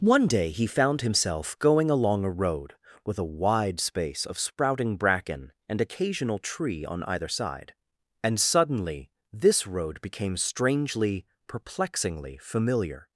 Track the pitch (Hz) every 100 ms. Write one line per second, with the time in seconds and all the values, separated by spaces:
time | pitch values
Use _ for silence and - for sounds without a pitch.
0 | 202 269 240 110 82 82 113 - 135 147
1 | 120 101 98 78 - - 147 151 156 139
2 | 107 104 98 87 92 76 71 - - -
3 | - 101 82 78 95 110 104 85 - 92
4 | 78 67 - - - - 135 131 117 98
5 | 98 92 - 73 65 _ - 107 113 -
6 | 196 190 123 101 - - 147 82 78 87
7 | - 90 80 - 101 69 - _ _ _
8 | _ _ 113 110 - 175 160 123 87 73
9 | 67 _ _ 107 190 - 101 90 78 78
10 | 98 - 101 90 - - 127 143 143 113
11 | 107 98 _ _ - 117 - - 185 -
12 | 98 80 69 67 - 113 113 123 87 67
13 | -